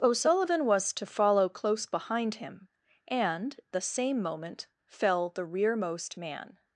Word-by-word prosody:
O'Sullivan 325 +7 +4
was 200 -3 +3
to 205 - -5
follow 200 -1 +4
close 215 +3 -1
behind 225 +5 -2
him 215 -4 -14 0.4
and, 230 - -1
the 185 - -2
same 255 +5 0
moment, 165 -1 -7 0.2
fell 180 -4 +1
the 180 +1 -6
rearmost 185 -2 -2
man. 160 -5 -10
205 Hz, 135 wpm, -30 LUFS, 180-235 Hz, 0.4 s, O'Sullivan